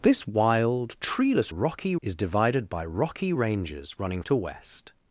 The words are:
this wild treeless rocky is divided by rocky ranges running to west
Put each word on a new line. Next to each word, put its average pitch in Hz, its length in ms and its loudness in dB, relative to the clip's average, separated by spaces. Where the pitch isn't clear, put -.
this 262 240 4
wild 113 720 2
treeless 254 540 0
rocky 156 560 -2
is 95 120 -4
divided 107 540 2
by 82 160 -4
rocky 156 480 -2
ranges 98 720 -2
running 90 240 -2
to 139 100 2
west - 580 -8